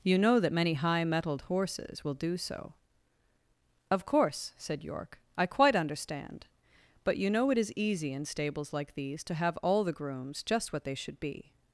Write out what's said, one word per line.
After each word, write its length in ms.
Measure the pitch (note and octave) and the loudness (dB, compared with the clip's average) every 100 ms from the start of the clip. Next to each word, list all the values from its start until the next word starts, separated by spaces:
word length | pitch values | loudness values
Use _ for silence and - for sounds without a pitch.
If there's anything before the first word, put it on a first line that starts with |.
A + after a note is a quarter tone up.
You 140 | F#3+ F#3 | 6 6
know 220 | G#3+ B3 | 6 6
that 140 | E3 | 4
many 240 | E3+ E3+ | 2 2
high 300 | D3+ E3+ E3+ | 2 2 2
mettled 380 | E3 D#3+ E3 C#3+ | 2 0 0 -4
horses 640 | - F#3 F#3+ - - - | -2 -2 0 -4 -10 -8
will 100 | D3 | -6
do 220 | C#3+ E3 F3 | -4 -4 -4
so." 360 | - - - - _ _ _ _ _ _ _ _ _ _ _ | -6 -8 -10 -18 _ _ _ _ _ _ _ _ _ _ _
"Of 140 | F#3+ | -2
course," 480 | - D4 G3 - - - | 2 4 4 0 -12 -12
said 260 | - D3+ | -6 -6
York, 360 | D#3 - - - _ - | -6 -8 -10 -16 _ -2
"I 80 | F3+ | -2
quite 300 | - C#4 G#3+ | 6 6 6
understand; 720 | D#3 D3 - D3 - - - _ _ _ _ _ | 0 -6 -8 -10 -10 -16 -18 _ _ _ _ _
but 140 | - - | -2 0
you 120 | G3 | 2
know 200 | G#3+ C4+ | 2 4
it 80 | A#3+ | 2
is 140 | G#3 - | 2 -2
easy 360 | G#3+ F#3+ D3+ | -2 0 -2
in 140 | C3+ D3 | -4 -6
stables 480 | - D3 D3 D3 | -4 -4 -4 -6
like 200 | D3 C#3+ | -6 -6
these 300 | - C#3 D3+ | -8 -8 -8
to 100 | - | -6
have 240 | D#3+ E3+ E3 | 0 0 0
all 260 | F3 G#3 | 2 2
the 80 | F#3 | 2
grooms 500 | D3 C#3+ C3 C3 D3 | -2 -6 -6 -8 -10
just 320 | - A3+ - | -2 -2 -2
what 120 | D3+ | -6
they 100 | - | -4
should 240 | C3+ - C#3+ | -6 -8 -8
be. 340 | D3 - - _ _ | -8 -8 -16 _ _